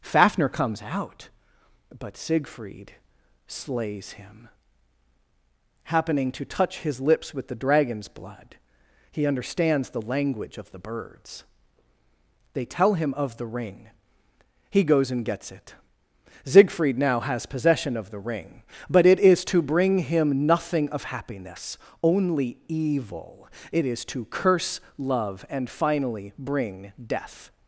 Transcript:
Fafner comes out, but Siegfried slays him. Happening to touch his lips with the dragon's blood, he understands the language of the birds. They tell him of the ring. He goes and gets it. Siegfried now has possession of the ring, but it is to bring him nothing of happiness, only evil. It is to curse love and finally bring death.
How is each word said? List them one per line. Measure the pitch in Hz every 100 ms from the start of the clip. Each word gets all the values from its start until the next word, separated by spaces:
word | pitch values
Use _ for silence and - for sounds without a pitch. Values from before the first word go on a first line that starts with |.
Fafner | - 156 180 - 139
comes | - 127 104
out, | 110 180 175 - - _ _ _ _ _ _ -
but | 110 -
Siegfried | - 160 143 - 104 - 101 - _ _ _ _ _
slays | - - 123 110 104 -
him. | - 98 107 117 _ _ _ _ _ _ _ _ _ _ _ _ _
Happening | - 160 160 143 131
to | -
touch | 139 - 185 -
his | 156 127
lips | 139 160 -
with | 139 -
the |
dragon's | 117 131 151 131 107 -
blood, | 107 101 101 - - _ _ _ _ _
he | - 143
understands | 131 120 - 165 147 127
the | 120
language | 107 135 143 110 104 -
of | 98
the | 92
birds. | 107 113 - - - - - _ _ _ _ _ _ _ _ _ _
They | 139
tell | 123 - 202
him | 185 151
of | 135 139 113
the |
ring. | 117 120 113 92 - _ _ _ _ _ _ _ _
He | 196
goes | 156 143 131
and | 123
gets | 113 101 -
it. | 98 - - _ _ _ _ _ -
Siegfried | 139 165 202 - 151 123
now | 139 120
has | 131 120
possession | - 131 160 156 151 117
of | 95
the | 101
ring, | 104 110 - - _ - -
but | 180
it | 175 190
is | 196 180
to | - 180
bring | 143 160 190 190
him | 131 165 151 139 147
nothing | 165 - 165 147
of | 147
happiness, | - 123 - 98 90 87 - - - -
only | 165 190 185 156 127 - -
evil. | 160 156 147 107 85 85 - - - -
It | 160
is | 135 120
to | - 131
curse | 110 - 190 175 - - - -
love | 135 127 104 95 -
and | 139 123
finally | - 151 151 131 110 101 -
bring | 135 143 113 92 98 -
death. | 113 117 - - - _